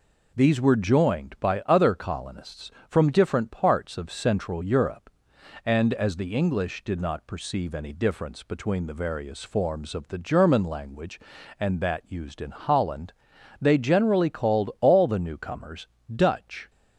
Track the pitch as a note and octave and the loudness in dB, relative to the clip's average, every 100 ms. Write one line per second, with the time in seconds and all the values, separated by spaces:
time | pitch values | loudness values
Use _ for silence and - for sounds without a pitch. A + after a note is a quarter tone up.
0 | _ _ _ - C#3 C3 C3+ B2 F#2 C#3 | _ _ _ 4 4 6 4 4 4 4
1 | D#3+ E2 C#2 - G2 G2 - F3 D#3 F#2 | 4 0 -8 -4 -2 -2 2 4 4 0
2 | - C#2+ C2 C2 - - - - _ D#3+ | -6 -6 -8 -14 -18 -18 -20 -20 _ 2
3 | D#3 D#3+ F#3+ C3 A2+ - F#3 G#2 - - | 4 4 4 2 -2 0 2 2 -2 -10
4 | E2 - B2 G2+ - E2+ F2+ C3 F#2+ - | -10 -2 0 0 -2 -6 0 0 0 -4
5 | - _ _ _ - - A#2 A2+ A2+ - | -20 _ _ _ -20 -8 0 2 2 0
6 | G#2 F2 F#2 A2+ F3 A#2 F2+ - - F2+ | -2 -2 -4 0 0 0 -4 -6 -6 -4
7 | F2 D2+ - E2+ - G2 F2 D#2 D2 D2+ | -4 -6 -10 -12 -6 -6 -4 -6 -10 -2
8 | A2 - D2 - - F2+ G#2+ F#2+ E2 D2+ | -2 -2 -10 -12 -12 -8 -4 -4 -4 -4
9 | E2+ D#2 C#2+ C#2 - A2 F2 D#2 D2+ E2 | -4 -6 -8 -14 -6 -2 -2 -6 -8 -10
10 | - F#2 F2 D#3+ F#3 B2 F2+ D2+ C#2+ C#2+ | -8 -12 0 4 6 4 0 -6 -10 -12
11 | E2+ - - - - - G2+ F2+ F2+ D#2+ | -14 -14 -20 -20 -20 -4 -2 0 -2 -4
12 | _ F2+ D2 - D2+ - - C#3+ F#2 C#2+ | _ -10 -10 -10 -12 -8 0 2 2 -6
13 | F2 _ _ _ - - C#3 D3+ A#2+ F3+ | -12 _ _ _ -20 -2 2 4 4 2
14 | A3 G3 E3 - A2+ G#2+ G2+ - B2+ F#3 | 4 2 0 0 0 2 0 2 6 6
15 | E3 G#2 E2+ D2+ - - - E2 - _ | 4 0 -2 -6 -10 -12 -12 -16 -18 _
16 | - A2+ F3+ - _ - - _ _ | -14 0 0 0 _ -18 -18 _ _